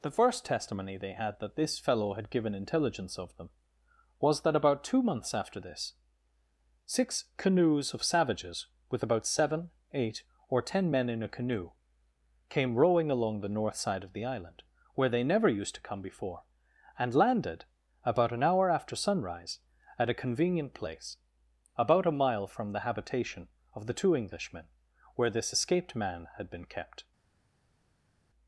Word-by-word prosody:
The 150 - -4
first 245 - +4
testimony 95 -2 -4
they 95 0 -8
had 105 +1 -5
that 105 -1 -8
this 155 -1 0
fellow 105 -4 +1
had 110 -2 -10
given 110 -4 -1
intelligence 100 - -2
of 90 -2 -11
them - - -15 0.7
was, 150 +1 +4
that 160 -1 +3
about 145 -1 +4
two 260 - +3
months 200 - -1
after - - -4
this - - -8 0.9
six 255 +1 0
canoes 165 -8 +4
of - - -8
savages, 115 - +1 0.2
with - - -2
about 115 -1 +1
seven, 155 +2 +1 0.2
eight, 115 -6 -3 0.2
or 125 -2 +2
ten 190 +6 +1
men 130 -5 +2
in 115 -2 -3
a - - -5
canoe, 120 -6 -4 0.8
came 130 -5 +1
rowing 165 +2 +6
along 110 -5 0
the 100 - -5
north 105 0 -1
side 95 0 -2
of 95 - -18
the 105 +3 -7
island, 95 -10 -7 0.3
where 135 -1 +3
they 120 0 +1
never 210 - +5
used 100 -3 -1
to - - -13
come 105 - -7
before, 95 -1 -9 0.5
and 125 +1 -1
landed, 185 - +4 0.4
about 120 -1 +3
an 120 - 0
hour 185 +1 +5
after - - 0
sunrise, 85 - -2 0.4
at 120 -1 +2
a 120 - -1
convenient 155 +3 0
place, - - -9 0.6
about 175 +4 +5
a 170 - +5
mile 130 -8 +2
from 105 +1 -7
the 105 - -4
habitation - - -4 0.3
of 105 +2 -11
the 120 - -2
two 190 -4 +4
Englishmen, 110 - -6 0.5
where 120 -1 +3
this 115 -1 -1
escaped 180 -5 +2
man 85 -6 -4
had - - -10
been - - -12
kept. - - -11
125 Hz, 165 wpm, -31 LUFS, 105-160 Hz, 0.9 s, rowing